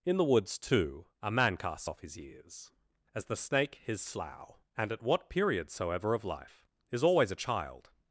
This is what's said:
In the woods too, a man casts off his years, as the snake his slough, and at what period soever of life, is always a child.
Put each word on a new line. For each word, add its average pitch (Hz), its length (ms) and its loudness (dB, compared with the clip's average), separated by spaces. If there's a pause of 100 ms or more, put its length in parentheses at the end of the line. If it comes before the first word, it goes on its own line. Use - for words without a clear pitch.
In 180 140 2
the 180 80 4
woods 120 320 4
too, 78 480 0 (160)
a 104 80 -4
man 110 280 2
casts 80 300 -6
off - 160 -6
his 80 160 -14
years, - 540 -16 (460)
as 110 80 -6
the 113 100 -4
snake - 480 0
his 110 180 -4
slough, - 600 -10 (160)
and 110 160 -2
at 113 100 -6
what 135 260 0
period 143 420 0
soever 92 440 0
of 110 80 -2
life, 76 460 -10 (240)
is 120 100 -2
always 151 300 6
a 92 100 -6
child. 73 480 -6 (220)